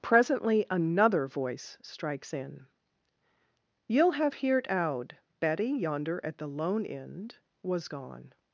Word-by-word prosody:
Presently 230 Hz, -3 st, +5 dB
another 180 Hz, -1 st, +4 dB
voice 130 Hz, -2 st, -6 dB
strikes 150 Hz, -1 st, -7 dB
in:" 140 Hz, -1 st, -8 dB, 1.2 s
Ye'll 310 Hz, +10 st, +6 dB
have 295 Hz, -3 st, 0 dB
heerd 265 Hz, -1 st, +1 dB
owd 155 Hz, -9 st, -2 dB, 0.2 s
Betty 165 Hz, +10 st, +1 dB
yonder 160 Hz, -, -2 dB
at 155 Hz, 0 st, -6 dB
the 150 Hz, -, -8 dB
lone 170 Hz, +9 st, -2 dB
end 180 Hz, -, -11 dB, 0.3 s
was 180 Hz, -3 st, -3 dB
gone 130 Hz, -, -12 dB
170 Hz, 120 wpm, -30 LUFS, 145-225 Hz, 1.2 s, Ye'll